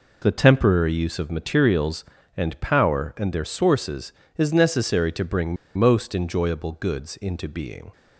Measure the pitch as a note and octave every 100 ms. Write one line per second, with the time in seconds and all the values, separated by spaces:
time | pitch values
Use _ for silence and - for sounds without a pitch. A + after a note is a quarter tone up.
0 | _ _ G#2 - C3+ C3+ A2 F2+ E2 E2
1 | E2 - D#2 E2 - D3 C3+ E2+ D#2 E2+
2 | - _ _ - E2 D#2 - C#3+ G2 C#2+
3 | D2 - G2 E2 D2+ - F3+ C#3+ - C#2
4 | - _ _ - D3+ E3 E3 C#3 A2 F#2+
5 | E2 D#2+ F2+ F#2+ E2 F2+ _ F#2+ A#2+ A2+
6 | - F#2+ F2 F#2 E2+ D#2+ E2 E2 G2 C#2
7 | C#2+ - G2 E2+ E2 E2 C2 G1+ G1+ _
8 | _